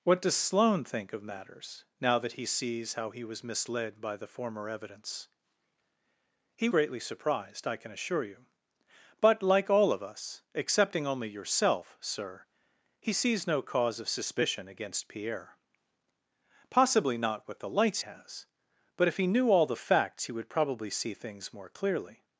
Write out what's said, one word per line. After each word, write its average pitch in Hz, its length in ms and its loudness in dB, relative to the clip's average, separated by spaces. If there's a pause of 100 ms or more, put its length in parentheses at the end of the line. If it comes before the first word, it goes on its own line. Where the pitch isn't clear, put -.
What 180 200 4
does 185 120 2
Sloane 202 480 4
think 107 300 -6
of 107 80 -8
matters 98 640 -14 (140)
now 123 180 4
that 117 140 -2
he 123 140 -8
sees 117 500 -4
how 110 160 -4
he 120 120 -10
was 110 200 -10
misled 113 580 -4
by 107 160 -6
the 101 80 -10
former 107 420 -8
evidence?" 107 600 -10 (1300)
"He 226 140 0
greatly 151 320 2
surprised, 104 680 -4
I 117 80 -2
can 110 160 -14
assure 147 320 -4
you, 98 220 -12 (760)
but, 220 240 6
like 190 260 6
all 202 220 6
of 98 100 0
us, - 400 -12 (140)
excepting 170 500 2
only 131 220 -2
yourself, 101 720 0
sir, 98 460 -8 (560)
he 220 100 -2
sees 226 340 0
no 151 160 2
cause 120 380 0
of 110 80 -6
suspicion 107 600 -2
against 98 400 -8
Pierre."" 107 480 -8 (1120)
Possibly 196 480 4
not 110 280 -2
with 104 140 -10
the - 80 -8
lights 190 320 2
has, - 480 -12 (500)
but 175 100 4
if 165 120 0
he 185 100 2
knew 240 240 4
all 170 140 6
the 127 100 -2
facts - 480 0
he - 80 -8
would 113 160 -6
probably 131 420 -2
see 107 240 -6
things 101 380 -12
more 98 160 -14
clearly. 120 560 -4 (160)